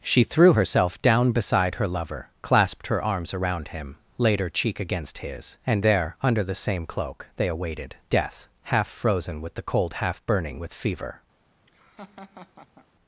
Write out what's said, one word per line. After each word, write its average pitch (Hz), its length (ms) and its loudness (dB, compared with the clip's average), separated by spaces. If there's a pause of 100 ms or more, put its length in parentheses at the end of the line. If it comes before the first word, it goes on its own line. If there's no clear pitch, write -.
She - 200 4
threw 165 300 8
herself 101 500 2
down 120 320 4
beside 98 420 2
her 104 120 -2
lover, 85 420 -6 (120)
clasped - 460 2
her 104 160 -2
arms 95 300 -2
around 90 360 -4
him, 71 280 -10 (200)
laid 110 220 2
her 90 100 0
cheek - 300 -2
against 87 380 -4
his, - 400 -8 (100)
and 104 160 2
there 92 380 2
under 117 200 2
the 92 140 -4
same 87 300 -2
cloak - 420 -6 (100)
they 104 120 0
awaited 80 480 -6 (120)
death, - 380 0 (180)
half 110 220 0
frozen 90 560 -2
with 80 140 -10
the - 60 -8
cold, 92 320 0
half - 300 -4
burning 80 360 -2
with 80 160 -10
fever. - 480 -6 (1900)